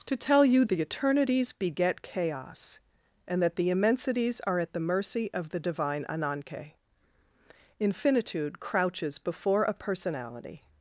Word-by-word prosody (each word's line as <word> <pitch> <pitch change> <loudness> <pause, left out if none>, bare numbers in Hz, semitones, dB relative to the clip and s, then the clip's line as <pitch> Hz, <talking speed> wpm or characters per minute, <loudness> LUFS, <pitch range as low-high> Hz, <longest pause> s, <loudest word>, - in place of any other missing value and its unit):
"'To 270 - -1
tell 285 +3 +6
you 260 -1 +6
the 185 -3 +1
eternities 260 - +2
beget 180 -1 -1
chaos, 160 -8 -5 0.5
and 180 0 -1
that 170 0 +1
the 180 0 +1
immensities 240 +5 +1
are 185 -2 0
at 170 -1 -3
the 175 - -3
mercy 195 +6 -1
of 160 -4 -5
the 175 - -3
divine 150 -3 -2
ananke. 145 -1 -5 1.1
Infinitude 205 - 0
crouches 180 -7 -1
before 195 +4 0
a 210 - +1
personality. 150 - -6
180 Hz, 135 wpm, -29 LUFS, 160-230 Hz, 1.1 s, tell